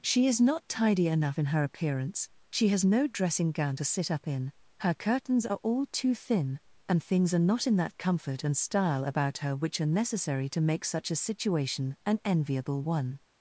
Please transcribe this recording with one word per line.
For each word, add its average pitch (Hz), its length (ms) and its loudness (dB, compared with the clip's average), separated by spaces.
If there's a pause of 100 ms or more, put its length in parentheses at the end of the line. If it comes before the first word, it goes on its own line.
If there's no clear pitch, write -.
She 254 240 4
is 240 140 2
not 285 260 4
tidy 208 400 2
enough 156 320 2
in 151 100 2
her 151 160 2
appearance; 139 640 -4 (200)
she 214 200 2
has 190 160 2
no 226 220 4
dressing 175 440 0
gown 143 260 -2
to 147 100 -4
sit - 260 -4
up 156 160 -4
in; 135 260 -4 (280)
her 175 120 0
curtains 247 540 0
are 202 160 -4
all 247 280 0
too 254 240 0
thin, 147 460 -2 (260)
and 175 160 2
things 180 300 2
are 175 60 4
not 196 280 2
in 220 100 2
that 170 200 -2
comfort 160 480 -4
and 147 120 0
style 160 480 0
about 139 340 -2
her 139 180 -2
which 156 240 -4
are 151 60 0
necessary 156 640 -2
to 165 100 -2
make 156 240 0
such - 260 -6
a 165 40 -2
situation 143 920 -2
an 214 200 0
enviable 139 580 0
one." 139 360 -2 (220)